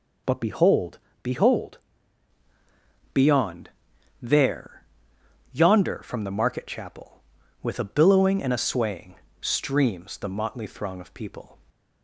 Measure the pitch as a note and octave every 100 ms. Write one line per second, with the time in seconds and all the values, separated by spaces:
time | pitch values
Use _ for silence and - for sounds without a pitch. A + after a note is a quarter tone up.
0 | _ _ - B2+ A2 - F#3 C#3 F2 -
1 | _ _ B2 B2+ G#3+ A3 D2 - _ _
2 | _ _ _ _ _ _ _ _ _ _
3 | _ C3+ C#3 C#3+ G2 F2 - _ _ _
4 | _ _ A#2 D3 B2+ E2+ - - _ _
5 | _ _ _ _ _ B2 E3 G#3 B2+ F2
6 | - A#2+ G2+ G2+ A#2+ - - - F#2+ -
7 | - _ _ _ _ _ A#2 - G2+ -
8 | F3 F#3+ F#3+ G3 B2+ B2 - B2+ A2 F2+
9 | F2+ F#2 _ _ - - - C#3 C3 F2+
10 | F#2+ - G2 G2 G#2+ B2 G#2+ - G2+ F#2
11 | F2+ - G#2 - - - _ _ _ _